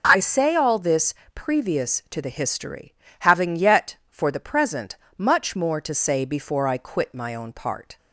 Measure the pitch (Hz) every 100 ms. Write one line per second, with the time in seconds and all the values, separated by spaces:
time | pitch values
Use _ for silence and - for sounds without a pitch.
0 | - 190 - - 285 330 262 220 175 160
1 | - - - - - 302 214 147 123 -
2 | _ 165 139 123 139 - 139 - - _
3 | - _ 175 175 175 170 196 208 - -
4 | _ - 151 139 - 294 294 139 101 -
5 | _ - 208 302 - 190 170 156 - 151
6 | - 135 131 147 - 143 135 127 - -
7 | - 127 120 117 113 - 123 110 - -
8 | _